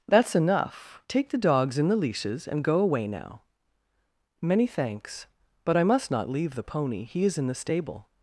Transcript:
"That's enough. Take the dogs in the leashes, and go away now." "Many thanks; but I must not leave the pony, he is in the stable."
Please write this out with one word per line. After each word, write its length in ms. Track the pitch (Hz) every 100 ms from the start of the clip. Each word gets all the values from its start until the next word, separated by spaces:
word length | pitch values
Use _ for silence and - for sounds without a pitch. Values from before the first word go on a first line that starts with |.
| -
"That's 280 | 208 247
enough. 640 | 180 160 190 - - - - -
Take 220 | 254 277
the 80 | 262
dogs 400 | 190 131 135 127
in 100 | 160
the 80 |
leashes, 520 | 220 143 104 101 127 -
and 160 | 151
go 160 | 147 165
away 280 | 202 135 107
now." 340 | 98 50 - _ _ _ _ _ _ _ _ _ _
"Many 260 | 170 196 240
thanks; 600 | - 123 104 - - - _ _ _
but 120 | - 170
I 60 |
must 280 | 180 262 -
not 180 | 123 104
leave 260 | 135 165
the 80 | 127
pony, 420 | - 151 143 101
he 180 | 113 175
is 140 | 196 165
in 100 | 131
the 80 |
stable." 540 | 127 - 160 151 107 - _